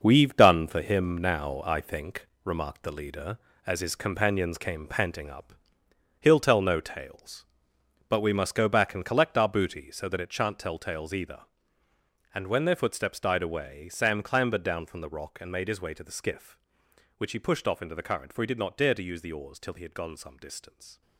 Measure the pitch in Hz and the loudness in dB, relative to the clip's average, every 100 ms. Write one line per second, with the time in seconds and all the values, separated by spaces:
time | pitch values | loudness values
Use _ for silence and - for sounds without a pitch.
0 | 110 139 139 - 101 82 80 82 - 101 | 8 8 6 10 10 10 0 -4 0 0
1 | 90 87 90 80 73 69 85 78 - 78 | 0 -2 0 -2 -4 -6 -2 -4 -4 -8
2 | 78 - - _ 95 82 73 - - 76 | -8 -14 -16 _ -6 -4 -4 -8 -10 -10
3 | 73 76 76 110 _ _ - 90 87 - | -10 -10 -10 -10 _ _ -6 -4 -4 -4
4 | 107 87 104 98 87 85 - 80 76 - | -6 0 2 2 -2 -4 -6 -8 -6 -2
5 | 92 - 73 69 - - _ _ _ _ | -2 -4 -12 -14 -18 -20 _ _ _ _
6 | _ _ 151 156 139 110 95 82 - - | _ _ 6 6 6 4 4 0 -2 -12
7 | 67 - - - _ _ _ _ _ _ | -14 -18 -18 -20 _ _ _ _ _ _
8 | _ 110 104 98 95 - 107 107 98 98 | _ 2 2 2 0 2 4 4 2 -2
9 | - 120 160 123 107 101 90 - 69 - | -2 2 2 2 2 2 0 -4 -14 -10
10 | 95 90 87 - 110 101 - 78 - 80 | -6 -4 -4 -4 -4 -2 -8 -6 -6 -6
11 | 80 95 82 - - _ _ _ _ _ | -6 -6 -6 -12 -20 _ _ _ _ _
12 | _ _ _ 104 95 123 165 175 113 - | _ _ _ -10 -2 0 2 0 -2 -2
13 | 101 - 101 92 87 80 71 71 82 - | -6 -2 0 0 0 -4 -8 -14 -16 -2
14 | 113 104 - 131 123 107 87 85 80 87 | 0 0 0 0 2 0 -2 -4 -6 -10
15 | 78 78 78 - 90 90 92 101 87 78 | -8 -8 -10 -12 -8 -6 -4 -6 -8 -10
16 | 80 - - - - - _ _ _ _ | -14 -6 -6 -6 -14 -20 _ _ _ _
17 | _ _ 107 113 - 160 - 87 82 82 | _ _ -6 -4 -2 0 0 -2 -6 -10
18 | - 90 67 - 113 120 95 - 143 117 | -4 -6 -6 -6 -4 -2 -4 0 0 2
19 | 90 85 87 78 69 - - 85 82 - | -4 -8 -8 -10 -12 -12 -12 -12 -12 -10
20 | 85 73 - 64 69 - - _ - - | -10 -10 -18 -18 -16 -16 -18 _ -20 -20
21 | _ | _